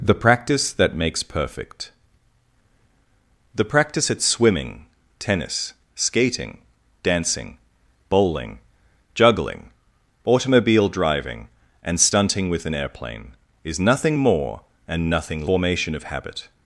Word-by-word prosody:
The - - +4
practice 125 +5 +2
that - - +2
makes 80 0 -1
perfect, - - -8 1.6
the 110 - 0
practice 150 +4 +1
at 120 - -3
swimming, 95 - +2 0.3
tennis, - - -3 0.2
skating, 125 +1 -1 0.5
dancing, 85 -2 -1 0.5
bowling, 95 -4 0 0.6
juggling, - - +2 0.6
automobile 120 -4 +4
driving 80 -7 -3 0.3
and 85 +1 -4
stunting 100 +1 +4
with 85 -1 -4
an 80 - -4
airplane, 70 -3 -9 0.3
is 80 +3 -6
nothing 140 - +2
more 135 -3 0 0.3
and 80 0 -3
nothing 80 -2 -3
formation 90 -2 0
of 75 - -10
habit. - - -10
95 Hz, 105 wpm, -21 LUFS, 80-120 Hz, 1.6 s, The